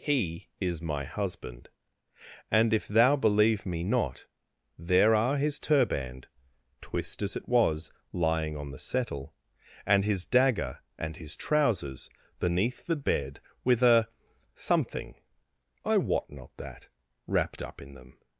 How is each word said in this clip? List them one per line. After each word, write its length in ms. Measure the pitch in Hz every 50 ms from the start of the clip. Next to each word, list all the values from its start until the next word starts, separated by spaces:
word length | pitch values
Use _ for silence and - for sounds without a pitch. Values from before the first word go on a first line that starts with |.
| -
He 460 | - 147 135 98 80 82 85 - _ _ _
is 220 | 98 90 85 80
my 240 | 85 80 76 71 69
husband 640 | 65 - 107 101 92 - _ - 64 60 60 64 - _ _ _ _ _ _ _ _ _ _ - - - - _ _
and 240 | - 110 117 113 107
if 140 | 104 -
thou 280 | - 104 110 117 131 147
believe 500 | 139 127 107 104 104 107 113 110 98 -
me 180 | - 87 82 85
not, 420 | 95 120 - 85 65 - - - _ _ _ _ _ _ _ _ _ _
there 360 | - 82 87 90 92 101 110 113
are 240 | 107 113 127 143
his 220 | 139 139 151 143 -
turband, 680 | - - 151 139 123 - 78 71 65 64 64 65 - _ _ _ _ _ _ _ _ _ _ _
twist 400 | - - - 85 85 - - -
as 140 | 101 95 -
it 120 | 120 -
was, 440 | - 120 120 110 85 78 78 80 - _ _ _ _
lying 440 | - 90 85 80 82 80 80 78 76
on 160 | 73 73 71
the 80 | 69 73
settle 540 | - - - 127 120 - 80 69 69 - _ _ _ _ _ _ _ - - - -
and 200 | - 104 101 98
his 220 | 107 104 92 -
dagger 540 | _ - 123 131 135 113 90 71 64 69 - _ _ _
and 200 | - - 80 78
his 180 | - 80 73 -
trousers 720 | - - - 151 151 151 127 104 - 73 69 67 - - - _ _ _ _ _ _
beneath 460 | 90 90 87 90 104 123 - - -
the 100 | - 165
bed 440 | 147 135 98 85 76 69 69 67 - _ - _ _ _
with 180 | 127 123 113
a 260 | 123 120 117 113 110 - _ _ _ _ _ _ _ _ _
something, 640 | - - - 175 170 139 - - - - - - _ _ _ _ _ _ _ _ _ _ _ _ _ _
I 140 | 208 220 202
wot 320 | 135 98 87 - - -
not 260 | 73 69 64 - _ -
that, 300 | 71 67 62 - - _ _ _ _ _ _ _ _
wrapped 360 | - 98 90 80 - - -
up 180 | - - - -
in 140 | 71 69 69
them." 240 | 65 64 64 - _ _ _ _